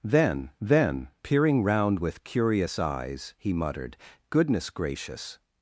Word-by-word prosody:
Then 110 Hz, -, +3 dB
then, 105 Hz, -, +3 dB, 0.2 s
peering 145 Hz, -3 st, +4 dB
round 105 Hz, -2 st, +2 dB
with 85 Hz, +5 st, -5 dB
curious 110 Hz, -7 st, 0 dB
eyes, 70 Hz, -3 st, -5 dB
He 100 Hz, -, -3 dB
muttered 70 Hz, -7 st, -5 dB, 0.4 s
"Goodness -, -, +2 dB
gracious!" 70 Hz, -, -7 dB
95 Hz, 120 wpm, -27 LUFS, 70-115 Hz, 0.4 s, peering